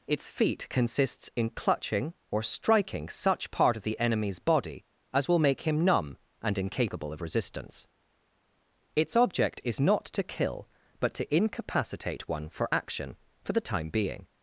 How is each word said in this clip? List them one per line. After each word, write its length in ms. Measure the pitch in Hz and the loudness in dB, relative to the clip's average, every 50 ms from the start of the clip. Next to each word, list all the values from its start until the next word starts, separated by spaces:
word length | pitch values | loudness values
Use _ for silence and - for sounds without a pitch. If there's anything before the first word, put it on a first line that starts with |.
| _ | _
Its 200 | - 151 139 - | -2 -2 -2 -2
feat 400 | - - - 233 156 107 - - - | -10 0 2 2 2 2 -2 -8 -2
consists 600 | - 131 120 113 - - 135 127 - - - - _ | 0 2 2 2 2 2 2 2 0 -4 -6 -4 _
in 140 | 123 113 113 | -2 -2 -2
clutching 640 | _ - - 202 175 - - - 113 101 120 160 - _ _ _ | _ -2 0 0 0 0 -2 -2 -2 -2 -2 -4 -8 _ _ _
or 100 | - 107 | -4 -2
striking 640 | 113 - - - - - 220 214 196 - - 82 76 | 0 0 -2 0 2 2 2 2 2 -2 -6 -8 -8
such 440 | - - - - 196 180 - - - | -6 -6 -2 0 0 0 0 -4 -8
part 260 | - - 160 127 113 | 0 2 4 4 4
of 60 | 110 - | 2 -2
the 160 | 110 107 - | -4 0 0
enemy's 400 | 120 117 113 107 107 101 92 - | 2 2 2 2 0 -2 -2 -2
body 440 | _ - 165 143 - 80 69 65 _ _ _ _ _ _ - | _ 2 2 2 2 -2 -10 -10 _ _ _ _ _ _ -2
as 140 | 139 143 | 0 2
will 120 | - 175 165 | 4 4 6
make 220 | 151 143 135 - | 6 4 2 2
him 240 | - 160 151 151 170 | 0 0 2 2 4
numb 320 | 190 165 107 78 71 69 - _ _ _ _ | 4 4 2 0 -2 -10 -14 _ _ _ _
and 160 | - 110 101 | -2 -2 0
incapable 560 | 101 95 95 - - 123 104 - 80 76 73 76 | 0 -2 -2 0 0 0 0 0 -4 -4 -6 -4
of 80 | 80 | -4
resistance. 680 | 85 82 - - - - - 71 57 - - - - _ _ _ _ _ _ _ _ _ _ _ _ _ _ _ _ _ _ _ _ _ _ | -4 0 0 0 -2 -2 -6 -8 -8 -6 -8 -8 -10 _ _ _ _ _ _ _ _ _ _ _ _ _ _ _ _ _ _ _ _ _ _
Its 200 | 151 160 - - | 0 0 2 4
object 460 | 233 247 196 - - 113 90 - - - | 4 4 4 4 0 0 0 0 -4 -6
is 160 | 123 107 - | -4 0 2
not 260 | 135 175 208 - - | 2 2 2 2 -2
to 180 | - - - 185 | -4 -4 -4 -4
kill, 440 | - - - 147 82 60 - - _ _ _ _ _ _ _ | -4 -4 -2 -2 -2 -2 -6 -12 _ _ _ _ _ _ _
but 140 | - - - | -4 -2 -2
to 220 | - - - 143 | -4 -2 2 2
incapacitate 920 | 170 208 220 - - - - - 165 117 - - - - 92 78 - - | 2 2 2 -2 -4 -8 -2 -2 -2 0 -2 -4 -4 -4 -6 -6 -6 -4
one 220 | - 82 76 76 76 | -4 -4 -4 -4 -8
for 200 | - - 120 - | -4 -4 -2 0
action 460 | - 165 - - - - 71 67 - _ _ _ _ _ | 0 -2 -2 -4 -6 -4 -4 -6 -8 _ _ _ _ _
for 100 | _ - | _ -2
the 80 | 185 226 | -2 -2
time 280 | - - 110 85 78 80 | 0 0 -2 -2 -2 0
being. 380 | 82 110 104 82 60 - - _ _ _ | 0 0 0 0 -4 -6 -12 _ _ _